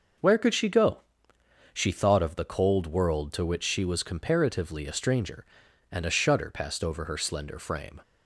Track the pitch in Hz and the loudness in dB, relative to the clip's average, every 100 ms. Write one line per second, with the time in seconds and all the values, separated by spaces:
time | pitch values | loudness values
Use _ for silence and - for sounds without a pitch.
0 | _ _ 175 226 233 - 214 226 214 - | _ _ 4 6 4 2 2 4 4 0
1 | _ _ _ _ _ _ _ - 98 - | _ _ _ _ _ _ _ -2 -2 2
2 | 101 101 82 - 80 - 95 98 80 87 | 4 4 4 -4 -6 2 4 4 0 0
3 | 90 78 73 - 85 85 - - 92 85 | 2 0 -2 -4 -2 -2 -2 -2 -2 -2
4 | - 85 - 170 143 - 80 78 71 - | -4 -6 0 0 2 -2 -6 -6 -6 -4
5 | - 127 87 64 - - _ _ _ - | 0 0 -2 -10 -18 -20 _ _ _ -4
6 | 82 - - 139 78 - 69 - 85 78 | -2 0 2 2 -2 -8 -8 -2 -4 -2
7 | 78 76 - 76 73 - - 107 - 80 | -6 -4 -4 -4 -8 -12 -6 -6 -6 -18
8 | _ _ | _ _